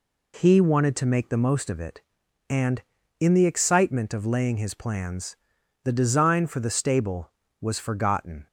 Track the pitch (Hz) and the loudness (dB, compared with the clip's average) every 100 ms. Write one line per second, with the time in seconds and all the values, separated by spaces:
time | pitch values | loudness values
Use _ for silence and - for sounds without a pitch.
0 | _ _ _ - 175 190 170 147 143 131 | _ _ _ 2 6 6 6 4 2 0
1 | 127 123 - 117 123 139 - 82 82 - | 0 0 0 0 0 0 -4 -8 -10 -14
2 | _ _ _ _ _ 135 127 123 _ _ | _ _ _ _ _ -2 -2 -4 _ _
3 | _ _ 165 180 175 - - 180 190 127 | _ _ 2 4 4 0 0 2 2 -2
4 | 110 110 107 123 123 110 104 - 120 101 | -4 -4 -2 -2 -2 -2 -4 -8 -6 -6
5 | 90 90 - - _ _ _ _ 131 123 | -6 -8 -10 -16 _ _ _ _ -4 0
6 | 123 135 160 170 165 135 113 - 143 131 | 0 2 2 2 -2 -4 -4 -4 0 0
7 | 104 90 82 _ _ _ 110 107 - 104 | -2 -6 -10 _ _ _ -6 -6 -6 -2
8 | 104 101 87 78 76 | 0 0 -4 -14 -14